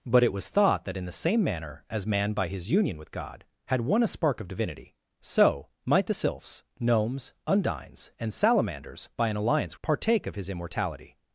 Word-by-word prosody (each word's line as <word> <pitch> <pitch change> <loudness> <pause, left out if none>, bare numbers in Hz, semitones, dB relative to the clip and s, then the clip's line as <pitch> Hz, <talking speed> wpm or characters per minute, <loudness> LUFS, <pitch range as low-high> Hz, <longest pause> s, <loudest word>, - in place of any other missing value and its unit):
But 125 0 +6
it 120 - +3
was 100 - -3
thought 200 0 +3
that 95 0 -5
in 95 - -5
the 90 - -7
same 200 - +3
manner 80 - -4
as 110 -2 -4
man 100 0 +1
by 95 -3 0
his 95 +3 -6
union 195 - +3
with 75 - -15
God - - -9 0.2
had 130 -1 0
won 200 - +3
a 230 - +4
spark 155 - +1
of 105 - -9
divinity, - - -6 0.2
so - - +3 0.2
might - - +3
the - - +3
sylphs, - - -1 0.2
gnomes, 120 +2 +1
undines, 195 - -1
and 110 -2 -2
salamanders - - +1
by 115 - +2
an 105 -1 -2
alliance 120 +9 0
partake 210 +7 +1
of - - -6
his 100 -2 -4
immortality. 85 -3 -5
110 Hz, 195 wpm, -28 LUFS, 95-150 Hz, 0.2 s, But